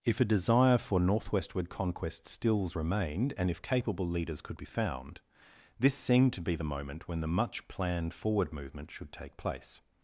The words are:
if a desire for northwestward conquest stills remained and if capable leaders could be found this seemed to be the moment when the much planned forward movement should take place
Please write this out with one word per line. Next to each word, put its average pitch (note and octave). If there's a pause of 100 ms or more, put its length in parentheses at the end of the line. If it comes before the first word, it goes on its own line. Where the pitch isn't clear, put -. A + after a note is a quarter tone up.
if A2+
a B2
desire A#2
for F#2+
northwestward F#2
conquest -
stills G2+
remained F2
and F2+
if E2+
capable G2+
leaders E2+
could -
be -
found D2 (580)
this C3+
seemed B2+
to -
be E2+
the D#2+
moment C#2+
when E2+
the D#2+
much G2
planned F2
forward G#2
movement C#2+
should -
take -
place - (220)